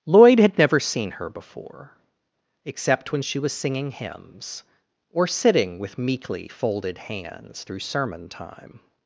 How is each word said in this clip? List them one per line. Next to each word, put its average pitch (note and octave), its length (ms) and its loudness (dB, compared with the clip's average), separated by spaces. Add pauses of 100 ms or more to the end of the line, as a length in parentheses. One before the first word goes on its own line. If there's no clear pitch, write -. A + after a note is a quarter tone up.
Lloyd A3+ 340 10
had G#3 180 6
never D3+ 220 4
seen G#2 320 -4
her E2 180 -10
before, - 600 -16 (720)
except - 460 -2
when C#3+ 100 -4
she - 160 -6
was C#3+ 160 -2
singing C3+ 380 -4
hymns, F#2 720 -14 (480)
or F3 160 0
sitting A#2 500 2
with G2 220 -10
meekly B2 500 -4
folded G2+ 500 -4
hands - 680 -14
through F#2+ 160 -10
sermon F#2+ 500 -6
time. - 520 -18 (240)